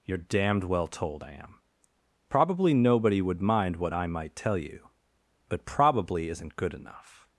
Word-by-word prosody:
"You're 95 Hz, -1 st, -4 dB
damned 100 Hz, +3 st, 0 dB
well 90 Hz, -2 st, -1 dB
told 75 Hz, -3 st, -7 dB
I 75 Hz, -, -15 dB
am. 70 Hz, -, -20 dB, 0.7 s
Probably 185 Hz, -4 st, +3 dB
nobody 120 Hz, -6 st, +4 dB
would 90 Hz, -1 st, -3 dB
mind 100 Hz, -4 st, +1 dB
what 85 Hz, -1 st, -3 dB
I 90 Hz, 0 st, -2 dB
might 80 Hz, -3 st, -7 dB
tell -, -, -2 dB
you... -, -, -11 dB, 0.6 s
but -, -, -6 dB
'probably' 95 Hz, -, +2 dB
isn't 80 Hz, -2 st, -10 dB
good -, -, -4 dB
enough." -, -, -19 dB
90 Hz, 160 wpm, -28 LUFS, 85-110 Hz, 0.7 s, nobody